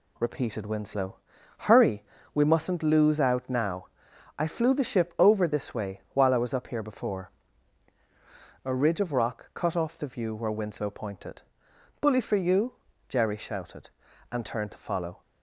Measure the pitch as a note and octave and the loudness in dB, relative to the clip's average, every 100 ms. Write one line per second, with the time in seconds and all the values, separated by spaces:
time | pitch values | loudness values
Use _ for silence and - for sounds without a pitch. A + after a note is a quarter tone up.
0 | _ _ A#2 - A#2 A2 G#2 G#2+ G#2 G#2 | _ _ -6 -2 -4 -4 -4 -6 -4 -4
1 | F#2+ - _ _ - _ - A#3+ F#3 G#2 | -6 -8 _ _ -20 _ 6 6 6 0
2 | _ - _ D3 D3 D#3+ - F3 D#3 D#3 | _ -20 _ 0 4 4 2 0 2 4
3 | D3+ D3 C3 B2+ - B2 G#2 F2+ - _ | 4 4 2 0 -2 -2 -2 -6 -10 _
4 | _ - - - D#3 - A#3+ C4+ - G3 | _ -20 -20 -6 -6 0 0 2 0 0
5 | E3 - F#3+ G#3+ E3+ C#3+ - A#2+ G2 F#2+ | 0 4 4 6 0 -2 -4 -6 -6 -8
6 | _ - C3 B2+ A#2+ B2+ - A#2 G#2+ - | _ 2 4 4 0 -4 -4 -8 -8 -8
7 | A#2 F#2+ F#2 _ _ _ _ _ _ _ | -6 -6 -10 _ _ _ _ _ _ _
8 | _ _ _ - - _ C3+ C3 D3 E3+ | _ _ _ -20 -20 _ -4 2 2 2
9 | F#3 C#3 A#2 - - - E3+ E3+ D#3+ - | 0 2 0 -2 -18 -4 -2 0 -4 -6
10 | C#3 - A2+ A2 A2+ G#2+ G#2+ - G#2 - | -8 -4 -4 -2 -4 -2 -6 -4 -6 -6
11 | G#2 G2+ - - _ _ _ _ _ _ | -10 -8 -12 -14 _ _ _ _ _ _
12 | D4 C4 - G3+ F3 F#3+ B3 _ _ _ | 0 0 0 -2 2 0 -2 _ _ _
13 | _ B2+ A2 G#2 - G2+ F2 D#2 - _ | _ -2 -2 -2 -6 -8 -8 -16 -20 _
14 | _ - _ B2 A2+ A2+ G#2 - - G2 | _ -20 _ -8 -6 -6 -6 -10 -6 -6
15 | F2 F2+ _ _ | -6 -10 _ _